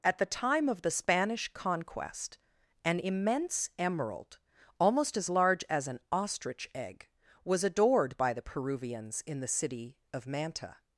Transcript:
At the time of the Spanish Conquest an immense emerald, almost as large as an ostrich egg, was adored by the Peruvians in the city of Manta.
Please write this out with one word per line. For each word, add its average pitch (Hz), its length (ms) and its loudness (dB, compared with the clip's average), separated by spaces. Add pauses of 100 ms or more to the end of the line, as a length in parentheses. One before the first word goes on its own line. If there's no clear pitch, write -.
At 185 140 4
the 196 80 4
time 285 420 0
of 202 140 0
the 165 100 0
Spanish 180 600 2
Conquest - 840 -6 (460)
an 170 160 2
immense 202 800 -2
emerald, 156 600 -4 (400)
almost 247 380 4
as 180 120 -4
large 180 400 4
as 143 180 0
an 123 120 -6 (120)
ostrich 180 640 -4
egg, 107 360 -12 (340)
was 180 200 2
adored 202 540 4
by 127 160 2
the 117 80 -4
Peruvians 120 840 -6
in 143 140 -6
the 127 60 -6
city 123 500 -4 (160)
of 120 120 -8
Manta. 139 520 -6 (200)